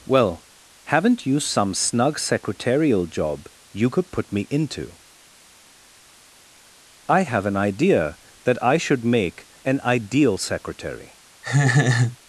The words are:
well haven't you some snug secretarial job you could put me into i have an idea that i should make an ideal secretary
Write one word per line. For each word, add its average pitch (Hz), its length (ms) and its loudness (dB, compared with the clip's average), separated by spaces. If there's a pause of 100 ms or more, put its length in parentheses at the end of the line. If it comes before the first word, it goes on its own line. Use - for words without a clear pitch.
well 117 380 2 (420)
haven't 208 420 2
you 139 120 0
some 101 340 0
snug 123 440 0
secretarial 120 880 0
job 78 440 -6 (220)
you 110 180 0
could 180 240 -2
put - 200 -6
me 101 180 -2
into 143 480 -4 (2000)
i 175 140 4
have 120 220 -2
an 101 120 0
idea 101 600 0 (280)
that 123 180 0
i 131 140 2
should 139 260 0
make 113 440 -2 (180)
an 135 160 0
ideal 123 560 0
secretary - 800 -10 (1120)